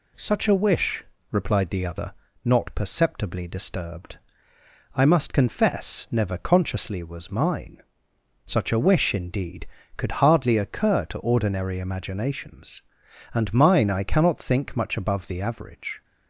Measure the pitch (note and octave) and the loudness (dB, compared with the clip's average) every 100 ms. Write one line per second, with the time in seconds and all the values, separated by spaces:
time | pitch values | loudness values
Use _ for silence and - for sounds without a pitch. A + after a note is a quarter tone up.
0 | _ - - G#3 - G3 G#3 E3+ - - | _ -4 -2 0 2 2 2 2 0 -6
1 | - _ _ G#2 - G2+ F#2+ F#2+ F2+ F2 | -12 _ _ -2 2 0 0 -2 -4 -6
2 | F2 - _ _ A#2+ B2 - - G#2 - | -10 -12 _ _ 0 0 0 -4 0 2
3 | E3 - G2+ F#2 F2 F#2 - F#2+ E2+ E2 | 2 0 -6 -6 -6 -2 -2 -2 -8 -10
4 | - - _ _ _ _ _ _ _ - | -14 -18 _ _ _ _ _ _ _ 2
5 | C#3 E3+ - - B2 - A3 - - - | 4 6 4 2 2 2 0 2 2 2
6 | - A2+ G2 G2 - F#3 - A#2 - G2 | 0 -2 0 -4 4 4 4 0 0 -2
7 | E2 E2+ - G2+ D#3+ B2+ - - _ _ | -6 -10 -6 -2 0 -2 -8 -20 _ _
8 | _ _ _ _ - A2+ - A2+ D#3 F3 | _ _ _ _ 0 0 2 0 2 2
9 | - G2 F2 G#2 F2 E2 - - _ - | 0 -4 -4 -6 -6 -8 -12 -14 _ -8
10 | - - C#3+ D#3+ A#2+ A2 G2+ - G#3+ D3+ | -6 2 4 4 2 0 -2 -2 0 0
11 | D#2 - A#2 A#2+ G#2+ G2 F#2+ F#2 F#2 F#2+ | -2 -6 0 0 0 -2 -4 -4 -4 -6
12 | - F#2+ B2 C#3 - - - - _ _ | -6 -4 -4 -6 -12 -18 -16 -16 _ _
13 | _ - - A#2+ G#2 A2+ D#3 F3+ G#2 F#2+ | _ -20 -6 -2 0 4 4 4 2 0
14 | G2+ D#3 E3+ - - B2+ - C3 - - | 2 4 4 0 -2 -2 -2 -6 -4 -4
15 | F#2 G2 - F2+ G2+ A#2 - - - - | -2 -4 -4 -6 -6 -6 -14 -12 -12 -12
16 | _ _ | _ _